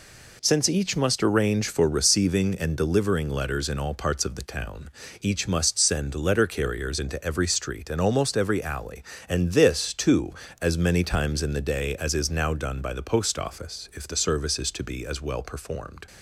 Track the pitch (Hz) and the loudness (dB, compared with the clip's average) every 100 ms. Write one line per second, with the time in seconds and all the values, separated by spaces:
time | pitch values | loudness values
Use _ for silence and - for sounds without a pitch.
0 | - - - - - 151 - 190 196 151 | -20 -20 -20 -4 2 2 4 2 0 0
1 | 131 - 110 107 104 104 104 - 82 76 | 0 2 4 4 4 2 0 2 2 4
2 | 69 104 95 95 95 98 80 76 78 92 | 4 4 4 4 2 0 -2 0 2 4
3 | 101 90 76 69 65 71 71 71 71 73 | 2 0 0 -2 -2 -2 -2 -2 -4 -2
4 | 76 69 - - - - 53 50 - - | -2 -2 -4 -6 -8 -8 -8 -10 -14 -16
5 | - - 101 95 - 85 - - - 76 | -18 -4 -2 0 0 2 2 2 2 2
6 | 71 73 80 104 110 - 65 62 65 73 | -2 -2 2 4 2 0 -2 -2 -4 -4
7 | 69 - 87 80 87 - - 55 - 78 | -4 -4 -4 0 0 0 -4 -10 -6 0
8 | 95 127 139 110 98 101 80 69 53 - | 2 2 2 0 0 0 -2 -6 -8 -14
9 | - - - 87 87 107 147 73 - - | -16 -18 -2 2 4 6 6 6 -4 0
10 | - 113 57 - - - 85 82 87 87 | 4 4 2 -10 -18 -2 0 2 4 4
11 | 87 82 73 73 76 71 73 69 71 - | 2 0 0 0 0 0 0 -2 -2 -4
12 | 78 76 73 80 78 78 67 67 64 64 | -2 -2 0 0 0 -2 -4 -4 -6 -6
13 | 65 117 104 - - - - - - - | 0 0 0 -4 -6 -10 -12 -12 -14 -14
14 | - 80 - 76 73 - - - 64 64 | -6 -2 0 0 -2 -4 -4 -6 -8 -8
15 | 58 69 73 62 - - - - - - | -6 -6 -4 -6 -6 -12 -8 -10 -10 -16
16 | - - | -20 -20